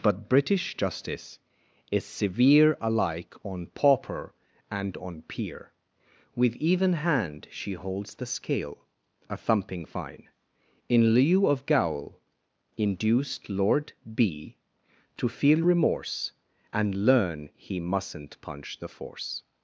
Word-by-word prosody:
But 105 0 +1
British 175 - +2
Justice - - -5 0.5
is - - 0
severe 140 +10 +5
alike 95 -7 -1
on 90 -4 -6
pauper 140 -3 +2 0.4
and 100 -2 -4
on 90 -3 -9
peer; - - -7 0.6
with 120 -1 +2
even 185 +5 +2
hand 135 - -1
she 100 - -5
holds 95 +3 -6
the - - -6
scale; 70 - -4 0.4
a - - -4
thumping 95 -6 -1
fine, - - -9 0.6
in 115 -2 +6
lieu 170 +11 +5
of 140 -1 +1
gaol, 85 - 0 0.6
induced 110 +6 0
Lord 100 +9 +1 0.2
B 100 -10 -1 0.6
to 120 - 0
feel 150 +6 +4
remorse 170 0 +1 0.4
and 105 -1 0
learn 85 - +3
he 95 - -6
mustn't 85 -4 -5
punch 70 0 -9
the - - -8
Force." - - -8
110 Hz, 115 wpm, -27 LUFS, 95-140 Hz, 0.6 s, in